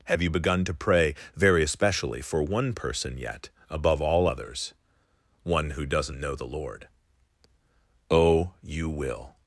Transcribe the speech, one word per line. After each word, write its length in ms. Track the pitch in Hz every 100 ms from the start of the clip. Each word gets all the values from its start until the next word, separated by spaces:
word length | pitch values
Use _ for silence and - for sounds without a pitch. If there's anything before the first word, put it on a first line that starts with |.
Have 160 | - 82
you 80 | 87
begun 360 | 85 87 92
to 80 | 92
pray 420 | 85 - 90 78 73 -
very 280 | - 98 85
especially 580 | 76 - 101 95 67 60
for 200 | - 80
one 300 | 76 107 135
person 440 | 107 64 - 64 64
yet, 320 | 58 55 - _ _
above 320 | 78 80 76
all 260 | 76 85
others, 480 | 87 65 - - - _ _ _ _ _ _ _
one 280 | 85 82 76
who 140 | 76
doesn't 340 | 71 78 71 67
know 160 | 71
the 120 | 69 62
Lord? 420 | 76 67 50 - _ _ _ _ _ _ _ _ _ _ _ _
Oh, 440 | 82 82 82 90 _
you 260 | - 78 80
will 440 | 76 65 58 - _